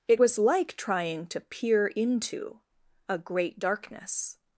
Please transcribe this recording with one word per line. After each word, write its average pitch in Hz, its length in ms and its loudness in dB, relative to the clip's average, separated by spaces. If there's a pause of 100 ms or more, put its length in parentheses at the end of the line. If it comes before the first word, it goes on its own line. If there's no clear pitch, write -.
It 233 140 6
was 233 220 4
like 294 380 2
trying 170 520 -4
to 170 120 -8
peer 214 480 0
into - 720 -2 (480)
a 190 100 -2
great 180 440 -4
darkness. - 760 -6 (200)